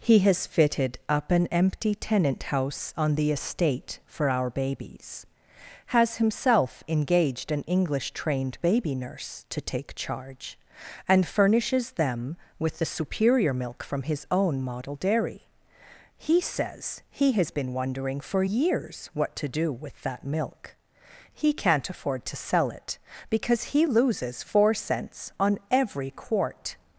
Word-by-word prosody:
He 225 -2 +8
has 195 -2 +3
fitted 140 -6 +2
up 150 0 0
an 175 -1 +4
empty 190 +5 +2
tenant 200 -10 0
house 135 0 -2
on 155 -1 +2
the 150 0 +2
estate 145 -1 -1
for 145 -3 -1
our 125 -1 +1
babies, 135 +2 -6 0.6
has 230 -2 +3
himself 225 - +2
engaged 155 -3 +1
an 145 -2 -1
English 170 -8 0
trained 135 -4 -2
baby 175 - +2
nurse 125 -1 -8
to - - -4
take - - -6
charge, 130 0 -7 0.5
and 185 -2 +6
furnishes 230 +5 +3
them 135 - -2 0.2
with 160 -1 -1
the 165 - +1
superior 215 - +2
milk 125 -1 -5
from 140 -1 -4
his 150 +1 -3
own 180 -8 +2
model 125 +2 -6
dairy. 200 +10 0 0.8
He 335 +3 +3
says - - -4
he 275 -2 +3
has 185 -8 +1
been 130 -4 -3
wondering 135 +1 -3
for 190 +6 0
years 235 - -1
what - - -1
to 145 - -3
do 155 +4 -1
with 140 +2 -11
that 130 0 -6
milk. 155 +3 -5 0.6
He 300 -1 +2
can't 165 - +2
afford 140 -8 -5
to - - -5
sell - - +1
it, - - -8 0.3
because 235 +1 +1
he 300 +3 +5
loses 225 - +1
four 210 +1 +4
cents 215 - -4
on 200 +1 +3
every 200 - +1
quart! - - -3
160 Hz, 145 wpm, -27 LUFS, 135-210 Hz, 0.8 s, He